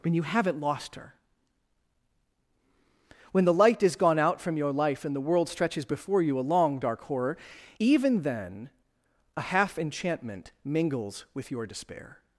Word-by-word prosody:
When 170 - +1
you 170 +1 +1
haven't 180 0 0
lost 145 -1 -4
her - - -18 2.2
when 190 -1 +4
the 175 - +6
light 210 +4 +6
is 190 -4 +4
gone 165 -4 +4
out 165 +4 +2
from 170 -3 -3
your 145 -1 -1
life 145 +1 -1
and 145 -2 -3
the 140 - -3
world 170 +4 +1
stretches 170 -3 -3
before 190 +8 -1
you 145 -5 0
a - - -1
long, 155 -1 +2
dark 115 -3 -3
horror, 135 +2 -3 0.4
even 255 - +4
then 110 -4 -6 0.7
a - - -3
half 195 -1 +1
enchantment 150 - -6
mingles 140 -9 -3
with 135 0 -10
your 115 -4 -6
despair. 105 -2 -14
155 Hz, 160 wpm, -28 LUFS, 135-175 Hz, 2.2 s, the